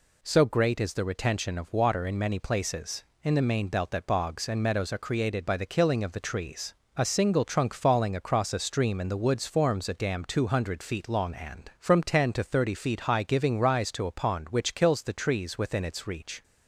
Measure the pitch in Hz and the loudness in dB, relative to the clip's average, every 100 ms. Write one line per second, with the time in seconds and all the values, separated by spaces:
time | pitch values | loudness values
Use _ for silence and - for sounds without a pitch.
0 | _ _ - 165 143 117 117 120 104 - | _ _ 2 4 6 4 2 2 -2 -2
1 | 95 92 120 107 - 87 82 110 117 95 | -4 0 0 0 -2 -4 -4 2 2 2
2 | 90 101 104 98 - 110 92 80 - - | -2 0 0 -2 -2 -2 -2 -6 -8 -12
3 | _ _ 151 151 123 113 98 101 87 90 | _ _ 0 2 2 0 0 -2 -2 -4
4 | - 98 82 80 - 113 110 107 92 101 | 0 0 0 -6 -4 0 0 0 -2 -6
5 | - 117 110 104 90 95 95 - 170 123 | -4 -2 0 -2 -2 -2 -2 2 2 2
6 | 98 101 - 107 78 - - _ _ - | -2 -6 -6 -6 -6 -10 -14 _ _ -4
7 | 123 - 202 165 117 - 123 - 139 123 | 0 2 4 2 2 0 0 2 4 4
8 | 110 92 - 117 101 - - - 120 95 | 2 -2 0 0 0 -4 -2 0 0 0
9 | 92 98 120 131 - 160 147 101 98 90 | -2 0 0 0 0 0 2 0 -4 -4
10 | 101 90 85 156 123 131 101 85 - 107 | -2 -4 -2 0 2 2 0 -6 -4 -6
11 | - 113 87 76 78 87 - _ - 175 | -2 -2 -2 -4 -10 -12 -18 _ 4 4
12 | - 156 131 113 - 135 117 101 135 110 | 4 2 2 0 0 0 0 -2 -4 -2
13 | - 113 104 135 143 110 127 127 107 - | 0 0 2 2 2 2 2 2 -2 -4
14 | 92 - 120 90 78 120 - - 170 143 | -4 -2 -2 -2 -2 -2 -2 2 2 4
15 | - - - 120 87 - 104 107 90 - | -4 -4 -2 -2 -4 -6 -2 -2 -4 -6
16 | - 82 - - _ _ | -8 -8 -10 -14 _ _